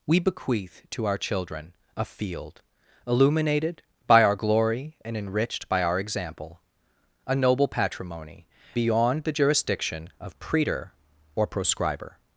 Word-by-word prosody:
We 165 +4 +5
bequeath 125 - -2
to 115 - -3
our 100 -1 0
children 90 -5 -5 0.2
a 110 - -2
field 100 -4 -8 0.5
illuminated 150 +5 +2 0.2
by 115 -1 +10
our 100 - +5
glory 115 +8 0
and 115 0 -6
enriched 105 +3 -3
by 95 -1 +2
our 85 +1 +1
example: 85 -5 -6 0.7
a 130 - +1
noble 135 +1 +4
patrimony, 85 - -5 0.3
beyond 120 +5 +2
the 155 - -1
jurisdiction 140 - +1
of - - -12
praetor - - -1 0.4
or - - +2
proscriber. - - -1
110 Hz, 125 wpm, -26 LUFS, 95-135 Hz, 0.7 s, by